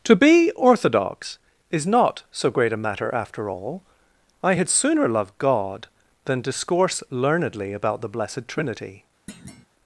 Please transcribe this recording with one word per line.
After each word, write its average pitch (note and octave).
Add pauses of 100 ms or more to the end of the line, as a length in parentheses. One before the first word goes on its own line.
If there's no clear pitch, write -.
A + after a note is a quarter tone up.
To A3+
be D#4+
'orthodox' C#3 (320)
is D#3
not G#3
so -
great A#2
a A2
matter A2
after G#2+
all: G2+ (580)
I F#3
had F3
sooner D4
love G#2+
God G2+ (400)
than B2+
discourse F3
learnedly B2
about G#2+
the A2+
Blessed A2+
Trinity.' G#2+ (800)